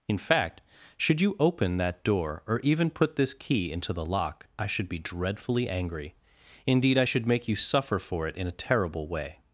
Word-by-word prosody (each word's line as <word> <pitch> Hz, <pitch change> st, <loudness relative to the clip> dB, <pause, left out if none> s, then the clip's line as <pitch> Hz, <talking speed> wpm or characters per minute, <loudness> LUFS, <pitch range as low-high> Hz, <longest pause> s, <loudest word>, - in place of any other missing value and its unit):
In -, -, 0 dB
fact, -, -, +1 dB, 0.4 s
should 160 Hz, +1 st, +3 dB
you 200 Hz, 0 st, +3 dB
open 125 Hz, -, +2 dB
that 90 Hz, 0 st, -2 dB
door, 80 Hz, -7 st, 0 dB
or 115 Hz, +2 st, +1 dB
even 155 Hz, +4 st, +3 dB
put 155 Hz, -1 st, +1 dB
this 135 Hz, -2 st, +2 dB
key 100 Hz, -, -1 dB
into 85 Hz, +2 st, -3 dB
the 85 Hz, -2 st, -5 dB
lock, 95 Hz, +4 st, -3 dB
I 105 Hz, -, -3 dB
should 105 Hz, -2 st, -2 dB
be 90 Hz, -, -5 dB
dreadfully 100 Hz, +9 st, -2 dB
angry, 85 Hz, -5 st, -5 dB, 0.5 s
indeed 130 Hz, 0 st, +5 dB
I 130 Hz, -, +6 dB
should 125 Hz, -1 st, +1 dB
make 120 Hz, 0 st, +2 dB
you 110 Hz, -, +1 dB
suffer 135 Hz, -3 st, +2 dB
for 80 Hz, -3 st, -4 dB
it -, -, -7 dB
in 90 Hz, -1 st, -4 dB
a -, -, -5 dB
terrible 80 Hz, -2 st, -1 dB
way." 75 Hz, -5 st, -6 dB
105 Hz, 200 wpm, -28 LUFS, 90-130 Hz, 0.5 s, I